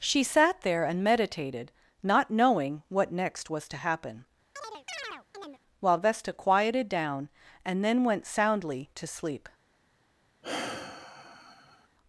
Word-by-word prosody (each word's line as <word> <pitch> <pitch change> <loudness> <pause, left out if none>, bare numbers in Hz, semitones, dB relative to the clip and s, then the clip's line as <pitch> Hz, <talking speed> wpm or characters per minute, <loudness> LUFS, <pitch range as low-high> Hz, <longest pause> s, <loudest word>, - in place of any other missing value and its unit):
She 285 -2 +4
sat 315 +6 +5
there 170 -4 +1
and 175 +3 -1
meditated, 160 - 0 0.3
not 200 +6 +3
knowing 220 - +3
what 195 +1 +1
next 175 -2 -4
was 155 -1 -6
to - - -10
happen, 160 -9 -4 1.6
while 180 -3 +5
Vesta 215 0 0
quieted 215 +7 +3
down, 150 -7 -3 0.3
and 185 +1 -2
then 235 +4 +3
went 215 -6 0
soundly 185 - 0
to 165 - -10
sleep. 155 -6 -8
190 Hz, 110 wpm, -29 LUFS, 160-220 Hz, 1.6 s, sat